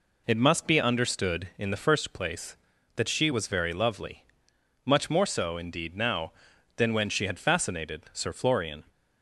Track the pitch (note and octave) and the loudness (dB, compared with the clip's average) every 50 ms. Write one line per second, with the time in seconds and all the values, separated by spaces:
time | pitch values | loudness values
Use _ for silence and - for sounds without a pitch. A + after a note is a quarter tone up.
0 | _ _ _ _ _ - A2+ A2 B2 C#3+ E3+ - - - E3 D3+ - A#2+ B2 A#2+ | _ _ _ _ _ 0 2 6 6 4 4 4 2 2 2 4 4 2 2 2
1 | B2 - - - G2+ F#2 E2+ E2 F#2+ F#2+ _ - G#2 G2 G2+ - - D3+ D#3 C#3+ | 0 -2 0 -2 0 0 0 -2 -4 -10 _ -6 -4 -4 -4 0 2 2 2 2
2 | - - _ - F#2+ E2 E2 - - - - _ _ _ _ _ _ _ _ - | 0 -8 _ -6 -6 -6 -4 -8 -12 -14 -16 _ _ _ _ _ _ _ _ -4
3 | A2+ - - - D#3 D#3 C#3 A2 G2 - G2+ F2+ E2+ E2+ E2+ F2 A2 A#2+ G2+ F2 | -2 -2 0 0 2 2 2 0 -2 0 0 0 0 0 0 0 0 0 0 -4
4 | E2 C#2 - - _ _ _ _ _ _ _ _ _ _ _ _ _ B2+ C#3 D3 | -10 -12 -12 -16 _ _ _ _ _ _ _ _ _ _ _ _ _ 2 2 2
5 | - - D3+ F3+ G3+ - - - F#2 E2+ E2+ E2+ F2 F2 E2+ F2+ E2 D#2+ E2+ G2 | 2 0 2 2 2 2 0 -2 -2 -2 -2 -4 -6 -6 -6 -6 -8 -6 -4 -2
6 | A2+ A#2+ G#2+ E2+ D#2+ D#2+ _ - - - _ _ _ _ _ - A#2+ A2+ A2 A2 | -2 0 0 -2 -4 -6 _ -20 -20 -20 _ _ _ _ _ 2 2 4 4 2
7 | G#2+ G2+ - - G#2 F#2+ F2 - - D3+ E3 F3 - - F#2 E2 D#2+ D#2 D#2+ D2+ | 0 0 0 -2 -2 -2 -4 -2 0 2 2 2 0 -4 -4 -6 -6 -8 -10 -12
8 | - - _ - - - - - - B2+ B2+ G#2 E2+ D#2+ D2 D2+ - _ _ _ | -12 -16 _ -6 -6 -6 -6 0 0 2 2 2 0 -4 -8 -12 -14 _ _ _
9 | _ _ _ _ | _ _ _ _